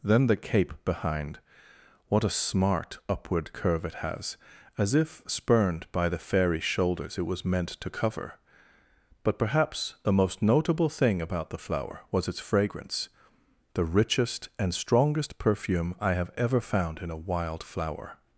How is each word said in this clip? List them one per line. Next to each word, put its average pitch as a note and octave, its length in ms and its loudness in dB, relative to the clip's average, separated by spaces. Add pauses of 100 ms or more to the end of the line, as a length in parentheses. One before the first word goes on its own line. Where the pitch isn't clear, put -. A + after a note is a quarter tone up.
Then A2+ 220 6
the A2+ 120 4
cape - 460 0
behind, D#2 560 -4 (680)
what G#2+ 160 2
a G#2 60 0
smart - 680 0 (100)
upward E2+ 460 -2
curve E2+ 320 0
it D#2+ 100 -8
has, - 400 -8 (400)
as G#2+ 200 0
if D#3 320 0
spurned G2 640 2
by F2 180 0
the E2 80 -2
fairy F2+ 420 2
shoulders F2+ 600 -2
it F2 80 -2
was F2+ 180 -6
meant F2+ 240 0
to - 200 -10
cover! - 500 -6 (840)
But - 140 0
perhaps C#3 640 0
the G2+ 120 2
most F#2+ 280 2
notable D#3 480 4
thing G#2+ 320 2
about E2 300 -4
the - 80 -8
flower - 500 -6
was F#2 180 0
its - 120 -6
fragrance, - 680 -2 (680)
the F2 100 2
richest G#2+ 720 0
and F#2 160 -2
strongest D3 640 0
perfume F2 640 0
I F#2+ 160 2
have F2 200 -2
ever B2 240 2
found F2 400 -2
in F2 120 -6
a D#2+ 60 -6
wild E2 460 -4
flower. - 580 -6 (180)